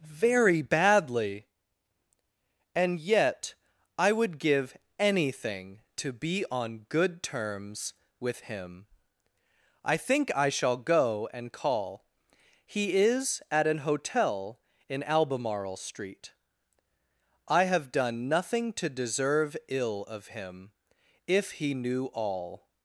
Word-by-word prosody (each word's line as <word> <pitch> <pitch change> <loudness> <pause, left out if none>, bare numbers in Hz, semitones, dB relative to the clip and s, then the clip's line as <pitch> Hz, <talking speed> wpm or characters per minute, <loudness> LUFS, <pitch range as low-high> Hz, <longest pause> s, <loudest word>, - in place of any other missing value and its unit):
"Very 170 +3 +4
badly." 120 - +3 1.3
"And 175 -1 +1
yet 225 - +2 0.4
I 190 +4 +5
would 220 -9 0
give 140 -4 +1 0.2
anything 130 - 0 0.2
to 140 - -4
be 165 - -2
on 115 -3 -4
good 175 +2 +1
terms 105 -6 -6 0.3
with 125 -1 -4
him. 95 -2 -11 1.0
I 150 - +4
think 270 - +1
I 140 0 +4
shall 125 -2 +1
go 120 -5 +2
and 120 -1 -10
call. - - -3 0.6
He 205 -3 -1
is 245 +7 +3
at 155 0 +3
an 155 0 +2
hotel 145 - -1 0.3
in 135 +1 -4
Albemarle 125 -11 -1
Street. 95 0 -11 1.1
I 180 - +6
have 175 -8 0
done 120 0 -1
nothing 220 - 0
to 165 -5 -2
deserve 135 +5 0
ill 115 -6 -2
of 110 -2 -12
him, 95 +2 -12 0.5
if 195 +2 +2
he 145 -4 -3
knew 130 0 -2
all." 95 -6 -6
140 Hz, 115 wpm, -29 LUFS, 115-175 Hz, 1.3 s, I